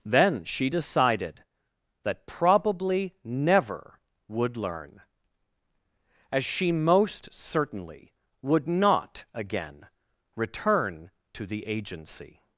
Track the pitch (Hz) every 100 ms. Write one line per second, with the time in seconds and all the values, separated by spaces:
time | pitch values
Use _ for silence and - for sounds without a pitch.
0 | 107 127 190 127 82 - 131 170 - 156
1 | 127 110 87 - _ _ _ _ _ _
2 | 104 - - - 170 202 208 180 190 190
3 | 196 _ 113 127 151 190 117 82 - _
4 | _ _ - 110 120 117 98 82 73 101
5 | _ _ _ _ _ _ _ _ _ _
6 | _ _ _ 135 131 - 180 165 156 185
7 | 214 - - - - 160 147 104 85 71
8 | - _ _ _ 135 156 139 175 202 165
9 | - - - 117 98 104 76 73 - _
10 | _ _ _ - 113 - 208 202 104 80
11 | 85 _ _ - 98 107 104 110 104 85
12 | 78 - - _ _